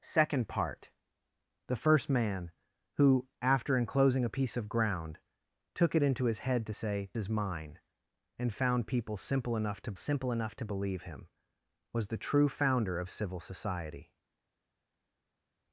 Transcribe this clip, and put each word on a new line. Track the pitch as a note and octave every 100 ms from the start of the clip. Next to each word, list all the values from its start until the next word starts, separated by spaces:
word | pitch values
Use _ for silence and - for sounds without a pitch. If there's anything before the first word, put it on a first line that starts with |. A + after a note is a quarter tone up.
SECOND | - E3 D3+ C#3 A2
PART | A2 D#2+ - - _ _ _ _ _ _ _ -
The |
first | B2 D#3 D#3 -
man, | C3 A2 F#2+ E2+ _ _ _ _
who, | - C#3+ C3 - _
after | B2 C3 - B2+
enclosing | A#2 C#3 C3+ B2+
a | A#2+
piece | - C3 B2
of | G#2+
ground, | A#2 A2 F2+ D#2+ D2+ _ _ _ _ _
took | - E3+
it | E3
into | C#3+ B2+
his | B2 A2
head | C3 B2+
to | A2
say, | G#2 G#2+ G2+ G2 A#2
"Is | G2
mine," | A2 G2+ E2 D2+ D#2 _ _ _ _ _ -
and | B2
found | - C3 B2 A2+
people | B2 A#2 G#2+
simple | - C3+ B2 A2+
enough | G#2+ G2+
to | -
simple | F#2+ - C#3+ B2+
enough | A#2 A2 -
to | G#2
believe | G2 G2 F#2
him, | - D2 E2+ _ _ _ _ _ _
was | A#2 G#2+
the | A2+ -
true | C#3+ D3
founder | - C#3 B2+ G2+ F2
of | F2+
civil | - G2 F2+
society. | - F#2+ G#2 F2+ D#2+ D2+ - _ _ _ _ _ _ _ _ _ _ _ _ _ _ _ _